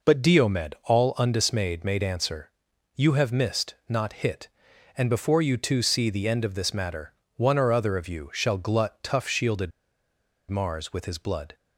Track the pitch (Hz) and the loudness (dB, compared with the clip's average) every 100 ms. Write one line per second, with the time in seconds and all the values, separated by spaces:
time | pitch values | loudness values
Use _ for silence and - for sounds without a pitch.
0 | - 143 143 175 110 92 78 - - 117 | 4 4 6 6 6 2 -4 -10 2 4
1 | 127 - 123 117 - 113 95 85 98 98 | 4 2 2 2 0 0 -2 -2 -2 0
2 | 95 90 - 80 - _ _ _ _ - | -2 -2 -6 -8 -12 _ _ _ _ 0
3 | 147 139 135 127 127 - - - - 117 | 2 4 2 0 0 -2 -8 -12 -4 -2
4 | 107 - 120 - - _ _ - _ - | -2 -2 -4 -4 -16 _ _ -20 _ -2
5 | 123 113 - 160 151 123 - 127 - - | 0 0 2 2 2 0 0 0 0 0
6 | 117 101 104 117 110 95 92 104 90 80 | 0 0 -2 -2 -2 -4 -4 -4 -6 -8
7 | 73 _ _ - 123 143 127 117 104 95 | -12 _ _ -2 2 2 2 2 0 -2
8 | 85 82 71 - 120 98 98 110 107 _ | -4 -10 -8 -4 -2 -2 0 0 0 _
9 | - 135 - - 120 104 90 - _ _ | -4 -4 -2 -2 -2 -2 -6 -8 _ _
10 | _ _ _ _ - 98 95 80 - 92 | _ _ _ _ -6 -4 -4 -6 -6 -8
11 | 98 85 101 85 73 - _ | -8 -8 -6 -6 -8 -20 _